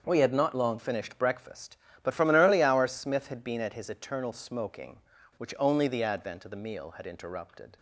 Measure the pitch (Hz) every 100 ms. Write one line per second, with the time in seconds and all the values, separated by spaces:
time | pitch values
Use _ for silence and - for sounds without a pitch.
0 | - 175 127 131 156 127 120 113 - 117
1 | - - 127 127 - - - - _ -
2 | - - 160 156 185 196 143 131 127 -
3 | 143 139 - 123 120 117 110 117 107 101
4 | - 135 123 110 - 123 104 - 64 -
5 | _ _ - _ 117 - 139 147 143 123
6 | 110 101 95 90 92 101 110 98 76 -
7 | 90 87 90 90 85 - - -